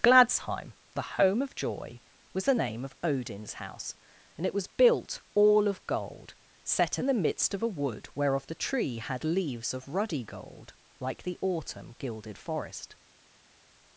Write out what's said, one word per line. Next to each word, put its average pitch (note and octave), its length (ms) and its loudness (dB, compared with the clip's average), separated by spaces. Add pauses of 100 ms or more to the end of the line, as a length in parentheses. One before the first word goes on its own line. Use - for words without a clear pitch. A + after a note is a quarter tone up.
Gladsheim, A#3+ 680 4 (220)
the C#3+ 60 -2
home G3+ 420 2
of C4+ 140 -8
joy, B2 420 -6 (340)
was F#3+ 120 -4
the C4 100 2
name B2 320 -2
of C3+ 180 -12
Odin's A#2+ 520 -4
house, - 400 -10 (420)
and E3 80 -4
it - 80 0
was F#3+ 140 -2
built - 540 4 (120)
all G#3 340 6
of G3 200 -4
gold, G#2 480 -6 (280)
set - 360 0
in B3 80 0
the C#4 80 4
midst E3+ 400 0
of G3 80 -4
a A#3 40 0
wood C#3+ 480 -2
whereof C#3 300 0
the - 80 -10
tree C#3+ 460 -2
had B2+ 260 -4
leaves D#3 480 0
of C3 160 -8
ruddy E3+ 340 -2
gold, G2+ 520 -12 (260)
like B2+ 220 -4
the F3+ 180 -4
autumn D3 560 -4
gilded A2 400 -8
forest. - 580 -8 (1040)